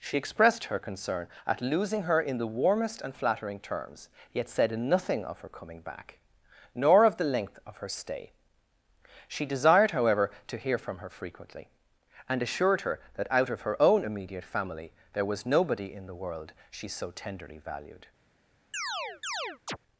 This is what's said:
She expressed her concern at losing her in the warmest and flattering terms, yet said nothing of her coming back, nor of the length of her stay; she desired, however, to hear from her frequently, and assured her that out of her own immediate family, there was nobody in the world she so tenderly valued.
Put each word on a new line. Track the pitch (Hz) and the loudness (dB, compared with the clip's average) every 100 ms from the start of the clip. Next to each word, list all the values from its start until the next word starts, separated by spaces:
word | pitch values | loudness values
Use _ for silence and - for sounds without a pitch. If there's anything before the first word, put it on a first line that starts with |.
She | - | -2
expressed | 143 - - 226 226 | -2 -2 6 6 6
her | - 101 | -4 -4
concern | - 95 - 92 85 - | -4 -6 -4 -4 -6 -8
at | - 98 | -2 -2
losing | 123 160 202 214 | 0 -2 0 -2
her | 175 160 | 2 2
in | 147 123 | 2 -2
the | 113 | -4
warmest | 113 160 208 226 - | 2 2 2 0 -6
and | 139 | -10
flattering | - 123 107 107 101 | -2 -2 0 -4 -8
terms, | - 85 64 73 - - - | -6 -6 -6 -16 -20 -20 -8
yet | 123 117 | -6 -4
said | - 113 110 | 2 2 2
nothing | 123 185 - 131 | 2 2 2 -2
of | - 87 | -4 -10
her | 85 | -14
coming | - 82 82 | -14 -14 -12
back, | 82 - - - _ _ _ - - | -12 -12 -16 -20 _ _ _ -20 -12
nor | 123 139 190 | 0 6 8
of | 226 180 | 8 4
the | |
length | 156 123 101 - - | 0 0 -2 -10 -20
of | - | -12
her | 98 | -8
stay; | - - 78 - _ _ _ _ _ _ _ _ - - | -8 -8 -10 -10 _ _ _ _ _ _ _ _ -20 -14
she | - | -6
desired, | 143 135 151 180 214 | -4 4 8 8 6
however, | 156 117 104 101 - - | 4 4 4 2 -2 -10
to | 117 | -6
hear | 131 120 | -2 -2
from | - 92 | -2 -10
her | 92 | -12
frequently, | - 90 - - 76 - _ _ _ _ - - | -10 -10 -10 -16 -16 -18 _ _ _ _ -20 -6
and | 131 | -2
assured | 120 - 185 196 | -2 2 2 2
her | - 78 - | 0 -6 -8
that | - 101 | -8 0
out | 127 123 | 2 2
of | 113 | -2
her | 107 - | -4 4
own | 156 214 | 6 6
immediate | 107 104 92 95 | 0 -6 -6 -10
family, | - 107 95 80 80 _ _ | -4 -4 -4 -8 -12 _ _
there | 104 | -2
was | 101 104 123 | -2 -2 2
nobody | 147 170 107 98 | 2 2 -2 -4
in | 85 | -10
the | 92 | -12
world | 90 92 82 78 - _ | -8 -8 -8 -10 -18 _
she | - 101 | -12 -10
so | - 90 | -8 -8
tenderly | - 104 95 82 78 | -8 -10 -10 -12 -12
valued. | 80 71 76 85 - _ _ _ _ _ _ - - 831 880 622 - 906 480 285 - - _ | -10 -10 -12 -18 -20 _ _ _ _ _ _ -8 -6 -6 -8 -10 -8 -6 -6 -10 -12 -12 _